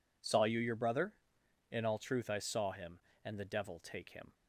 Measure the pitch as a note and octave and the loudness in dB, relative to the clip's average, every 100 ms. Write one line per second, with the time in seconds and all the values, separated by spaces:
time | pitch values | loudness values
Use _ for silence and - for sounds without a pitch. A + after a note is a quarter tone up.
0 | _ _ - A2 A2 A#2 A#2 A2+ A#2 B2 | _ _ 2 6 6 4 0 2 2 2
1 | F#3+ - _ _ _ _ _ A#2 A2+ A2 | -2 -6 _ _ _ _ _ 0 0 0
2 | - B2+ G#2+ G#2 - A2+ G2 G2 F2 F2 | 0 0 2 -2 0 0 0 -2 -10 -12
3 | _ _ - G#2+ G2 G#2+ G2+ E2+ - F#2+ | _ _ -8 -6 -2 -2 -2 -8 -8 -10
4 | F2 - - _ | -10 -16 -16 _